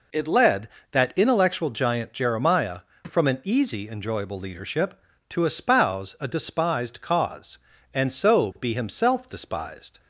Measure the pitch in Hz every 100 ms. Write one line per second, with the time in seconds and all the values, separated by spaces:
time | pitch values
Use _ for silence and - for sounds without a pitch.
0 | _ 156 143 208 226 101 107 - _ 135
1 | 127 - 226 220 185 - 156 110 127 120
2 | 113 - 123 113 147 175 107 87 _ _
3 | - 175 143 131 190 254 262 104 104 107
4 | 107 110 98 98 95 87 95 151 185 -
5 | _ _ _ - 165 - - 262 123 95
6 | 98 - 139 165 - - 170 139 120 -
7 | - 175 117 71 - - _ _ _ 135
8 | 135 - 202 226 107 - 123 113 110 -
9 | 240 254 - - - 87 78 78 - _